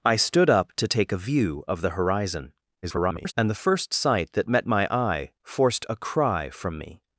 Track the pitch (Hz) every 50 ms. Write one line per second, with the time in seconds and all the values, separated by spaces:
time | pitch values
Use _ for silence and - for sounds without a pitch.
0 | _ 120 113 107 - - - 170 180 147 120 98 87 _ _ - 117 107 - 117
1 | 101 - 101 90 90 120 143 143 113 82 73 73 - - 95 85 87 90 82 92
2 | 90 90 95 101 104 92 85 78 69 69 _ _ _ _ _ _ - 87 - 87
3 | 87 92 82 - - - - - 113 107 107 - - 190 190 180 - - - -
4 | - 143 120 95 82 - - 104 - - 120 120 - 113 113 101 101 - - 123
5 | 123 107 85 76 69 - _ _ _ - - - 135 123 117 - - - - -
6 | - - - 160 147 123 98 82 76 67 - - - 92 80 76 - - 90 -
7 | _ _ _